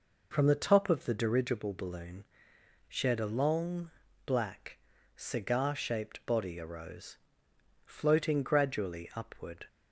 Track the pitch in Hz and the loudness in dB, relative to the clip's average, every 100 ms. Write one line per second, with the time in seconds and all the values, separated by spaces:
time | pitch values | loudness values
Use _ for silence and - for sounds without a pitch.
0 | _ _ _ - 143 143 - 202 196 151 | _ _ _ 4 4 4 6 6 6 0
1 | - 107 113 123 123 110 104 95 92 87 | 0 0 2 2 2 -2 -4 -4 -6 -6
2 | 87 92 - _ _ _ _ _ _ - | -8 -12 -14 _ _ _ _ _ _ -2
3 | 131 113 107 113 147 165 170 175 170 - | 0 0 0 0 2 0 -2 -6 -8 -16
4 | _ _ - 127 104 - - - _ _ | _ _ 0 0 0 -6 -18 -18 _ _
5 | _ - - 120 98 123 139 143 - 113 | _ -16 -6 -6 0 0 0 -2 -4 -4
6 | 107 - - 117 95 85 82 82 85 87 | -4 -10 0 0 0 -8 -8 -10 -10 -12
7 | - - _ _ _ _ _ _ - - | -16 -20 _ _ _ _ _ _ -20 -2
8 | 151 156 156 147 131 147 139 117 95 85 | 4 4 4 0 2 2 2 -2 -4 -4
9 | 85 - - - 85 85 - _ _ | -8 -10 -10 -10 -12 -12 -16 _ _